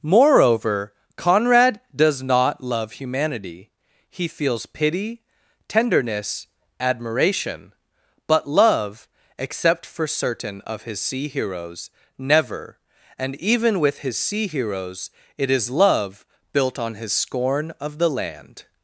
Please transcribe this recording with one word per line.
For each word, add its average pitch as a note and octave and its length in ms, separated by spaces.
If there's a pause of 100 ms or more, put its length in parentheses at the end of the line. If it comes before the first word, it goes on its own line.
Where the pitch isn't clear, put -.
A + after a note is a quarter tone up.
Moreover, C3+ 880 (220)
Conrad A#3+ 640 (160)
does C#3 280
not C3 400
love A2+ 300
humanity. B2 760 (400)
He F3 180
feels C3 380
pity, F#3+ 560 (460)
tenderness, C#3 800 (320)
admiration, A#2 960 (520)
but D#3 240
love, C#3+ 600 (300)
except E3 480
for D#3 220
certain A2+ 540
of A2 220
his G#2+ 180
sea C#3 260
heroes, F#2 640 (280)
never, C3 600 (400)
and C3+ 180
even A3 440
with C#3+ 200
his B2+ 180
sea G#3+ 300
heroes G2 600 (280)
it C3+ 120
is A#2+ 200
love B2 540 (300)
built C3 260
on A#2 140
his G#2 180
scorn C#3 600
of D3+ 260
the E3 120
land. F2 540 (200)